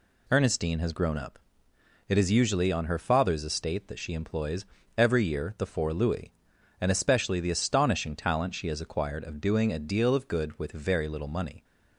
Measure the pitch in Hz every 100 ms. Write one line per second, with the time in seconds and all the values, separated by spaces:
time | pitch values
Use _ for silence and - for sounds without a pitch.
0 | _ _ _ 135 135 - 85 80 85 80
1 | 85 76 65 - _ _ _ _ _ _
2 | - 101 92 113 117 95 92 85 82 85
3 | - 127 110 80 76 - 82 92 - -
4 | - 82 82 80 76 90 - - _ -
5 | 117 123 95 71 82 - 101 - 78 82
6 | 113 - - _ _ _ _ _ 92 95
7 | - 123 - 90 85 85 - 135 143 87
8 | 78 76 - 80 90 - 85 76 80 -
9 | 73 76 78 76 98 110 110 80 76 101
10 | 120 135 - 82 78 - 78 82 76 87
11 | 78 76 71 85 85 - _ _ _